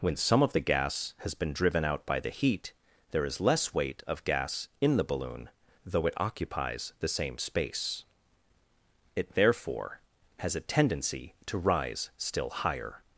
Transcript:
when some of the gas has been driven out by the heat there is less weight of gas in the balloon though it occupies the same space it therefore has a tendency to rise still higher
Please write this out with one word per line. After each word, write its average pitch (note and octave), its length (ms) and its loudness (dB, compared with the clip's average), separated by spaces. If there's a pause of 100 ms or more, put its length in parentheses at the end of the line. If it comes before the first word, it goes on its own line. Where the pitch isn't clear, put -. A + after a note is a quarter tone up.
when E2+ 140 2
some A#2 260 6
of C#3 120 4
the D#2+ 60 2
gas C#2+ 600 0
has - 160 -6
been D#2+ 180 -2
driven E2 320 2
out D2 220 -2
by C2+ 120 0
the C2 120 -4
heat - 420 -2 (380)
there D#2 120 0
is C#2 160 -4
less B2+ 320 2
weight C#2 360 -2
of D#2 160 -4
gas - 440 -2 (140)
in C#3 160 4
the F2+ 60 2
balloon B1+ 460 -6 (360)
though F2 220 0
it - 100 0
occupies - 760 -4 (100)
the D#2+ 60 0
same C2+ 300 -4
space - 640 -4 (1120)
it - 200 -4
therefore F#2 640 2 (400)
has F2+ 160 -2
a D#2+ 60 -2
tendency D2+ 760 0 (120)
to G#2+ 100 -4
rise D#2+ 600 0
still - 320 -2
higher A#1+ 520 -4 (160)